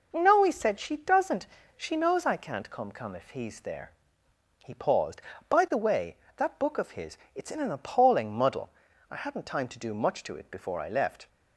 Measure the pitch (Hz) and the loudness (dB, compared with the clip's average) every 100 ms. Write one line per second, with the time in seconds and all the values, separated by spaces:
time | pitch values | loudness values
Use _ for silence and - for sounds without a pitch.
0 | _ 330 359 415 392 - - 202 - 302 | _ 4 6 8 6 4 0 0 -6 -6
1 | - 381 370 208 - - _ _ - 311 | 4 4 4 -4 -4 -20 _ _ -4 0
2 | 330 359 320 180 - 107 - - 104 - | 2 2 0 -2 -4 -8 -8 -10 -10 -8
3 | 113 90 - 135 113 - 98 73 55 _ | -10 -10 -12 -8 -8 -8 -10 -10 -12 _
4 | _ _ _ _ _ _ - 117 - 113 | _ _ _ _ _ _ -18 -6 2 2
5 | 76 - - - _ 311 370 254 214 147 | 0 -8 -18 -20 _ 4 4 0 0 0
6 | 85 - _ - 214 - 294 294 - - | -2 -12 _ -4 -4 -2 -2 -2 -6 -8
7 | 80 - - - - 311 262 139 - - | -10 -12 -16 -14 -10 -6 -4 -6 -2 4
8 | 254 185 107 107 135 - - _ _ _ | 6 4 0 2 2 2 -10 _ _ _
9 | _ - 285 226 - 156 127 120 117 107 | _ -10 -8 -8 -6 -6 -6 -6 -8 -2
10 | 147 - - 90 - 90 - 87 78 120 | -2 -4 -12 -12 -12 -10 -8 -6 -4 -2
11 | 120 - - _ _ | -2 -4 -20 _ _